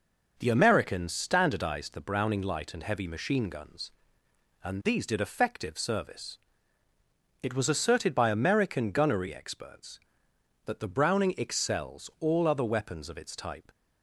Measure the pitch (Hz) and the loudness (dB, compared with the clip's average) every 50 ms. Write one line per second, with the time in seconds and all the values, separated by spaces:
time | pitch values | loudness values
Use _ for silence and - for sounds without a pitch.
0 | _ _ _ _ _ _ _ _ - 120 113 120 190 233 214 151 110 - 101 90 | _ _ _ _ _ _ _ _ 0 2 6 6 8 8 8 6 4 2 -2 -2
1 | 87 85 - - - - - 180 185 160 107 80 90 82 73 73 - - - 87 | -2 -4 -4 -6 -2 2 4 4 4 4 2 0 -2 -4 -4 -6 -8 -10 -12 -10
2 | 78 - 98 101 104 110 107 98 95 95 87 78 78 - - 82 - - 104 92 | -6 -2 0 0 2 0 0 -2 -2 -2 -4 -4 -6 -8 -12 -10 -6 -6 -4 -4
3 | 98 85 80 78 - - 139 131 113 90 76 76 73 78 - - - - _ _ | -4 -6 -6 -8 -4 0 0 0 0 -2 -6 -10 -14 -14 -16 -16 -16 -16 _ _
4 | _ _ _ _ _ _ _ _ _ _ _ _ - 90 95 98 - - 240 196 | _ _ _ _ _ _ _ _ _ _ _ _ -8 -6 -6 -2 -2 0 0 0
5 | - - 113 98 104 - - - - - - - - 78 - - - - 113 98 | -2 -2 -2 -2 -2 -4 0 0 0 0 0 -8 -10 -8 -6 -6 -4 -2 -2 -4
6 | 82 - - - - - - _ _ _ _ _ _ _ _ _ _ _ _ _ | -4 -8 -14 -16 -14 -16 -16 _ _ _ _ _ _ _ _ _ _ _ _ _
7 | _ _ _ _ _ _ _ _ - 127 120 135 123 - 147 - - - 240 240 | _ _ _ _ _ _ _ _ -6 -4 -2 0 0 2 0 2 4 4 2 4
8 | - 185 135 127 120 113 107 107 123 175 208 220 196 - - 135 117 104 90 - | 2 0 4 4 4 4 4 4 4 4 4 4 2 0 0 -2 -2 0 2 2
9 | 151 156 117 95 90 85 73 64 - - - _ - - - - - - - - | 4 4 2 0 -2 -4 -8 -10 -12 -12 -12 _ -14 -18 -18 -20 -20 -20 -20 -20
10 | _ _ _ _ _ _ _ _ _ _ _ _ _ - 107 _ - 95 92 135 | _ _ _ _ _ _ _ _ _ _ _ _ _ -8 -6 _ -6 -4 2 2
11 | 143 165 190 202 196 185 - - 117 - - - - - 110 85 73 65 69 - | 4 4 4 4 2 2 0 -2 -6 -4 -2 -4 -2 0 -2 -2 -2 -6 -12 -14
12 | - - _ _ 160 156 165 170 170 160 147 135 123 107 113 110 - - 87 80 | -18 -18 _ _ 0 2 2 4 2 2 2 2 0 0 0 -2 -2 -4 -10 -8
13 | 73 76 76 80 78 - - - - 87 73 78 _ - _ _ _ _ _ _ | -8 -10 -10 -12 -12 -12 -12 -8 -8 -8 -8 -10 _ -20 _ _ _ _ _ _